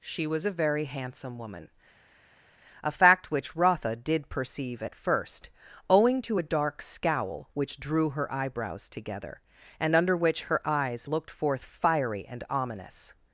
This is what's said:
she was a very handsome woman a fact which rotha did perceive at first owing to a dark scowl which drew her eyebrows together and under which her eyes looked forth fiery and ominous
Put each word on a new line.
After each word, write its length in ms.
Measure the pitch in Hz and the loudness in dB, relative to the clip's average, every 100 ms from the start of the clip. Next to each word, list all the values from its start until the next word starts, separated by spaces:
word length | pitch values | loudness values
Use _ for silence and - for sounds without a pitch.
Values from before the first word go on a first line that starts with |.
she 220 | - - | -10 -6
was 200 | 156 156 | -2 -2
a 60 | 190 | -2
very 340 | 170 156 147 | 0 0 0
handsome 540 | 147 135 127 - 131 120 | -4 -6 -8 -8 -10 -10
woman 340 | 113 90 80 _ _ _ _ _ _ _ _ _ - - | -10 -12 -14 _ _ _ _ _ _ _ _ _ -20 -8
a 80 | - | -8
fact 400 | - 180 185 - | 8 8 8 2
which 260 | 143 - 156 | -4 -2 2
rotha 400 | 180 175 113 117 | 2 4 -2 -4
did 320 | 123 160 139 | 0 0 0
perceive 540 | - 127 - 127 123 | -6 -4 -4 -6 -6
at 120 | 110 | -10
first 560 | - - 131 - - - _ - - - | -6 -2 -2 -2 -10 -10 _ -20 -20 4
owing 320 | 190 240 262 | 6 6 2
to 160 | - 202 | 0 -2
a 60 | |
dark 400 | 151 156 147 - | 0 0 0 -2
scowl 680 | - - 165 143 95 78 - | -6 -2 0 0 -2 -6 -8
which 260 | 143 139 - | -4 -4 -4
drew 320 | 139 160 156 | -2 2 2
her 200 | 139 135 | 0 -4
eyebrows 580 | 135 135 120 104 87 - | -2 -4 -4 -6 -6 -8
together 520 | - 107 101 78 - _ - - - | -8 -8 -8 -10 -14 _ -20 -20 -4
and 160 | 156 | 2
under 220 | 165 180 180 | 4 4 2
which 280 | 165 160 | 2 0
her 160 | - 160 160 | -2 -2 0
eyes 420 | 151 131 120 - | 0 0 -4 -2
looked 240 | 156 - | -4 -4
forth 320 | - 151 135 | -4 -2 -2
fiery 640 | - - 165 160 123 104 98 | -6 -2 2 2 0 -4 -8
and 160 | 123 - | -12 -4
ominous 680 | 139 127 104 92 - - - _ | -4 -4 -8 -10 -10 -10 -12 _